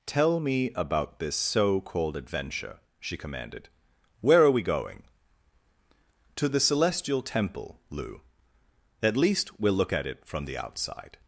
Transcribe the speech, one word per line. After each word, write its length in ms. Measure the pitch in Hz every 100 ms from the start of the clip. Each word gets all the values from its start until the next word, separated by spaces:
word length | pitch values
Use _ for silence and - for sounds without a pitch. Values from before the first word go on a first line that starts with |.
"Tell 340 | - 143 156 170
me 320 | 147 131 127
about 440 | - 76 78 71 _
this 160 | 78
so 480 | - - 110 101 98
called 340 | - 87 80
adventure," 640 | 73 64 73 67 - 53 - _ _
she 160 | - 87
commanded. 520 | 76 67 58 - - _ _ _ _ _
"Where 240 | 120 170
are 60 | 147
we 120 | 123
going?" 400 | 92 76 50 50 - _ _ _ _ _ _ _ _ _ _ _ _ -
"To 100 | 147
the 140 | 135
Celestial 600 | - 147 170 175 - 135
Temple, 600 | 127 - 101 - - - _
Lou. 300 | 71 58 50 _ _ _ _ _ _ _ _
At 140 | 110 113
least, 420 | 175 196 - -
we'll 140 | 104
look 200 | 95 90
at 140 | 85 67
it 180 | -
from 200 | - 78
the 120 | 71 64
outside. 600 | - - - - - -